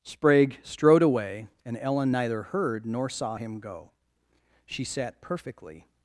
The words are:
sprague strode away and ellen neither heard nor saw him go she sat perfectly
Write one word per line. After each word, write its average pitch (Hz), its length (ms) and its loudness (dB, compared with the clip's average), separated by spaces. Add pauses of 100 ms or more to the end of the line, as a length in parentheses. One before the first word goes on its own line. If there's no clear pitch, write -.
sprague 143 600 4
strode 156 400 6
away 110 440 -2 (160)
and 120 140 -8
ellen 135 340 -2
neither 117 340 -2
heard 117 420 -4
nor 127 240 -4
saw 113 280 -8
him 110 260 -10
go 92 320 -16 (720)
she - 180 -8
sat - 380 -8
perfectly 87 640 -12 (180)